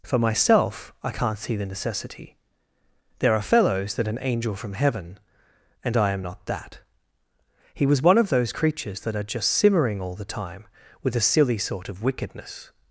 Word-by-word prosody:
For 130 Hz, -, 0 dB
myself 115 Hz, -2 st, +3 dB
I -, -, -3 dB
can't 110 Hz, -, -2 dB
see 115 Hz, +3 st, -4 dB
the 105 Hz, -1 st, -4 dB
necessity. 95 Hz, -1 st, -7 dB, 0.8 s
There 110 Hz, -, +4 dB
are 110 Hz, -, 0 dB
fellows 100 Hz, -, +2 dB
that 115 Hz, -, -1 dB
an 110 Hz, +2 st, -3 dB
angel 115 Hz, -5 st, -2 dB
from 100 Hz, 0 st, -8 dB
heaven 100 Hz, -8 st, -2 dB, 0.6 s
And 120 Hz, -1 st, -2 dB
I 105 Hz, -4 st, +3 dB
am 95 Hz, -1 st, -4 dB
not 90 Hz, -1 st, -10 dB
that. -, -, -7 dB, 0.9 s
He 140 Hz, -, +1 dB
was 140 Hz, -1 st, +3 dB
one 180 Hz, +6 st, +7 dB
of 230 Hz, -4 st, +3 dB
those 125 Hz, -4 st, +1 dB
creatures 140 Hz, -11 st, -2 dB
that 110 Hz, -1 st, -4 dB
are 105 Hz, -, -2 dB
just 110 Hz, +2 st, -1 dB
simmering 155 Hz, -, +3 dB
all 90 Hz, -1 st, -6 dB
the 105 Hz, +1 st, -9 dB
time 100 Hz, -6 st, -8 dB, 0.4 s
with 130 Hz, -2 st, -2 dB
a 120 Hz, -, +1 dB
silly 120 Hz, 0 st, +4 dB
sort 95 Hz, -1 st, -4 dB
of 100 Hz, +2 st, -10 dB
wickedness. 130 Hz, +1 st, -6 dB
110 Hz, 180 wpm, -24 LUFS, 100-130 Hz, 0.9 s, one